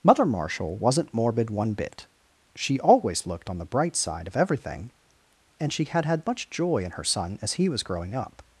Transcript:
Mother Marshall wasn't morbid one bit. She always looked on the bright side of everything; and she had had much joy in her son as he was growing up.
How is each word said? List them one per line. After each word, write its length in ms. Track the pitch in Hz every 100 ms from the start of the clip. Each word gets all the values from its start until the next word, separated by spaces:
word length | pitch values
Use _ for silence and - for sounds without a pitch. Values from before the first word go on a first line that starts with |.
Mother 220 | 180 277
Marshall 520 | 202 98 78 - 80 98
wasn't 360 | 117 139 -
morbid 360 | 113 117 113 113
one 240 | 104 110
bit. 340 | 104 85 - - _ _ _ _
She 240 | - - 135
always 480 | 170 - 107 87 90
looked 220 | 85 -
on 100 | 90
the 60 |
bright 300 | 82 127 165
side 320 | - - 80 87
of 80 |
everything; 560 | 120 185 147 - - 117 _ _ _ _ _ _ _
and 120 | 151
she 120 | -
had 220 | 156 170
had 200 | 156 165
much 240 | 220 240 -
joy 340 | - 175 135
in 80 | 90
her 120 | -
son 340 | - 110 87 104
as 120 | 107
he 160 | - 185
was 140 | 120
growing 320 | - 87 90
up. 260 | 123 - - - _